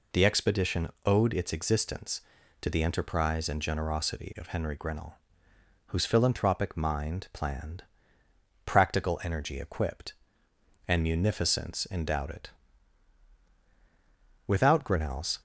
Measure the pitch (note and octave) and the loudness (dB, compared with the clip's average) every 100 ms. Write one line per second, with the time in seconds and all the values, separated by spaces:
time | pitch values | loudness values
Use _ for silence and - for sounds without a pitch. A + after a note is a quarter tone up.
0 | _ F2 G2 - - G2 F#2 E2+ E2 _ | _ 4 4 4 2 2 0 0 -4 _
1 | - G2+ A#2 F2 - E2 - A2 - - | 2 4 4 0 -2 -6 0 0 0 -8
2 | - - _ _ _ _ - D#2+ D#2+ E2 | -8 -10 _ _ _ _ -2 0 2 0
3 | D#2+ E2+ D#2+ D#2+ D#2 D2+ D#2 D#2 D#2 D#2 | -2 0 2 0 -2 -4 -2 -2 0 -2
4 | - - - - - F2 D#2 D2 D#2+ D#2 | -2 -6 -10 -10 -6 -4 -4 -4 -6 -6
5 | D#2 - _ _ _ _ _ _ _ F2+ | -10 -16 _ _ _ _ _ _ _ -4
6 | - A#2 B2 B2 G2 F2+ G2 - D#2 D2 | 2 4 4 2 0 2 -2 -2 -2 -2
7 | D2+ F2+ - - D2 C2+ D2+ F2 - _ | -4 -6 -8 -6 -6 -6 -10 -12 -16 _
8 | _ _ _ _ _ _ - G2+ F#2+ F#2+ | _ _ _ _ _ _ 2 4 6 2
9 | F2+ E2+ E2+ D#2+ D2+ C#2 - - G#2 - | 0 -2 -2 -4 -4 -8 -8 -2 -2 -2
10 | - - _ _ _ _ _ _ - F2 | -16 -16 _ _ _ _ _ _ 0 2
11 | D#2+ E2 G2+ - E2+ - - - - F2 | 2 2 2 2 0 -2 -4 -8 -6 -4
12 | D#2 D2 C#2 - - _ _ _ _ _ | -2 -2 -4 -10 -14 _ _ _ _ _
13 | _ _ - - _ _ _ _ _ _ | _ _ -20 -20 _ _ _ _ _ _
14 | _ _ _ _ - G2+ C3+ D#3 - F2+ | _ _ _ _ -2 4 6 4 2 0
15 | D2+ C2+ D#2 - | 0 -6 -6 -6